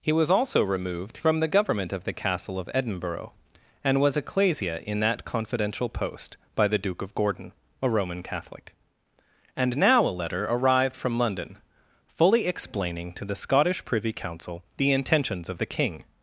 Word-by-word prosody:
He 155 - +1
was 160 +1 +3
also 245 +8 +4
removed 90 0 -3
from 160 +1 +2
the 160 - +3
government 155 - +2
of 95 0 -5
the - - -2
castle 95 0 -3
of 95 - -6
Edinburgh, 95 -10 -3 0.5
and 135 -1 +3
was 145 0 +3
ecclesia 150 - +1
in 105 0 -4
that 110 +2 +1
confidential 115 0 -2
post - - -6 0.2
by 105 - +4
the 105 0 +1
Duke 95 -2 -4
of 95 +2 -10
Gordon, 105 -3 -2 0.3
a 130 - +3
Roman 90 -6 -1
Catholic. - - -9 0.8
And 125 0 0
now 245 - +7
a 90 - -2
letter 90 +3 -3
arrived 130 +2 +3
from 125 -2 -2
London, 110 -7 -2 0.5
fully 195 +6 +4
explaining 90 - -4
to 100 - -9
the 100 0 -4
Scottish 150 - +2
Privy 115 -1 -1
Council 85 -2 -8
the 140 0 +3
intentions 135 - +1
of 95 - -6
the - - -2
King. - - -2
110 Hz, 170 wpm, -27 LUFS, 95-140 Hz, 0.8 s, now